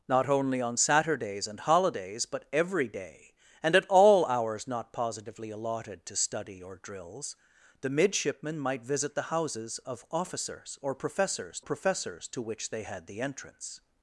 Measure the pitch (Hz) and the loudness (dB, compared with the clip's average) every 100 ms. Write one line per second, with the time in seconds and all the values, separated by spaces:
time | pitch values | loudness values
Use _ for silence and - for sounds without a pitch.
0 | - 131 135 139 135 127 120 120 - 151 | 2 2 4 2 2 0 0 0 4 4
1 | 156 139 107 101 104 107 - 170 185 113 | 4 -2 -2 -4 -6 -6 4 6 4 -2
2 | 92 110 - 131 - 143 175 190 120 101 | -8 -6 -6 -6 0 0 2 0 -2 -4
3 | 90 73 - _ - - 160 180 185 190 | -10 -16 -20 _ -20 -4 4 4 8 8
4 | 208 196 135 123 113 107 - 120 - - | 10 8 6 2 0 -2 -4 -6 -4 -4
5 | 117 110 107 107 110 104 113 113 110 87 | -4 -4 -12 -12 -10 -6 -4 -4 -8 -12
6 | - 101 - 113 104 95 90 92 - 98 | -8 -4 -2 -2 -8 -12 -14 -14 -12 -12
7 | 85 113 147 - _ _ - _ 131 143 | -12 -12 -12 -14 _ _ -20 _ -2 4
8 | 196 - 151 - 147 160 131 135 117 143 | 4 4 -2 -4 -6 -4 -4 -4 -4 -2
9 | 147 - 127 165 156 110 113 - - 120 | -2 -4 -2 -2 -2 -6 -8 -10 -8 -10
10 | - 165 180 139 - 78 - - 139 131 | -4 -4 -4 -6 -8 -10 -14 -8 -6 -4
11 | 143 - 196 - 90 - - 143 190 180 | -4 0 0 -2 -8 -12 -6 -2 0 -2
12 | 107 82 - - 110 107 - 113 98 95 | -6 -10 -10 -8 -6 -8 -8 -8 -8 -12
13 | 82 101 135 131 87 _ - - _ _ | -10 -6 -6 -6 -16 _ -16 -16 _ _